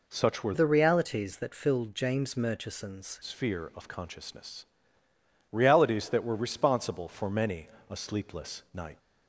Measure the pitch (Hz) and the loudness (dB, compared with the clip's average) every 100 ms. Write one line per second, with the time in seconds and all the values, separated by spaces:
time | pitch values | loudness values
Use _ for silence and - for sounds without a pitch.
0 | _ - 117 - 107 98 156 151 156 175 | _ 2 2 2 -4 2 4 6 6 4
1 | - 110 98 - 120 - 147 127 113 - | 0 -4 -6 -8 -10 -2 0 0 -2 -4
2 | 127 135 135 - 117 107 - - 101 95 | -2 0 -2 -2 -2 -2 -8 -10 -10 -12
3 | - - - - 123 90 80 - - - | -12 -14 -14 -4 -2 -2 -6 -12 -12 -10
4 | 85 - - - - - - _ _ _ | -10 -12 -14 -16 -16 -16 -20 _ _ _
5 | _ _ _ _ _ 110 131 156 135 107 | _ _ _ _ _ 4 8 8 8 4
6 | - 117 117 107 120 - 147 123 - 90 | 0 0 0 -4 -4 2 4 4 -2 -6
7 | 85 - 101 104 110 85 78 - _ 101 | -10 -6 -2 0 0 -4 -10 -20 _ -12
8 | - 104 - 85 - - _ 92 80 71 | -4 -6 -4 -10 -10 -14 _ -12 -10 -14
9 | _ _ | _ _